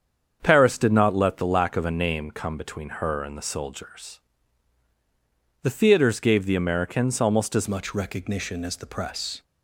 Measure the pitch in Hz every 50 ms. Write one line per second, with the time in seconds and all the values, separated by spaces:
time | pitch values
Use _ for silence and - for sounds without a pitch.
0 | _ _ _ _ _ _ _ _ - - 160 147 135 120 - - - 113 107 110
1 | 104 104 92 98 98 92 - - 92 90 92 90 87 85 - 95 82 85 82 82
2 | 87 85 80 78 73 76 - - - 85 78 73 - - - 85 76 71 - -
3 | - 80 76 73 71 73 73 73 - - - - 71 69 67 - - - - -
4 | - - - _ _ _ _ _ _ _ _ _ _ _ _ _ _ _ _ _
5 | _ _ _ _ _ _ _ _ _ _ _ _ - 135 - - 214 214 208 180
6 | 143 120 107 - - 117 110 104 95 95 95 92 87 87 85 87 90 - - 123
7 | 123 127 127 - 120 107 107 110 107 - - 110 - - 98 95 - - - 104
8 | 98 - - 98 90 - 101 92 - - 92 87 87 90 - - - - - -
9 | 90 - - - - - - - _ _ _ _